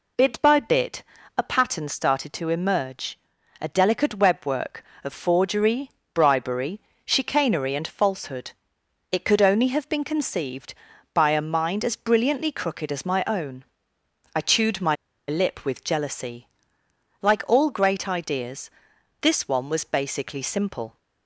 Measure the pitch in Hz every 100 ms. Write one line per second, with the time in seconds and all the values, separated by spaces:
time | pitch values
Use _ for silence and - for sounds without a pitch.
0 | _ - 262 - 294 294 - 143 120 -
1 | - - - - - - 254 - 151 -
2 | 156 135 147 - 165 165 185 180 131 127
3 | - - _ _ _ _ 156 - 190 220
4 | - 202 196 170 143 131 - - _ -
5 | 139 - - 175 190 208 214 240 277 _
6 | _ - 151 135 123 123 139 202 _ _
7 | - - - 294 277 170 131 139 160 -
8 | 202 190 - 131 - - _ _ _ _
9 | _ 180 - 208 196 202 254 269 - 302
10 | 285 311 - 185 139 131 - - - -
11 | _ - 151 151 156 160 165 202 233 -
12 | - 233 247 285 311 - 170 - 151 143
13 | 185 190 - 208 143 131 - _ _ _
14 | _ _ _ 160 - - 220 208 175 151
15 | _ _ - 156 185 - 139 127 - 156
16 | 143 - 123 120 _ _ _ _ _ _
17 | _ _ 202 214 - 240 302 214 196 196
18 | - 175 170 139 120 139 - _ _ _
19 | _ _ 302 - - 131 135 156 - 143
20 | 139 - - 139 131 202 202 - 113 _
21 | _ _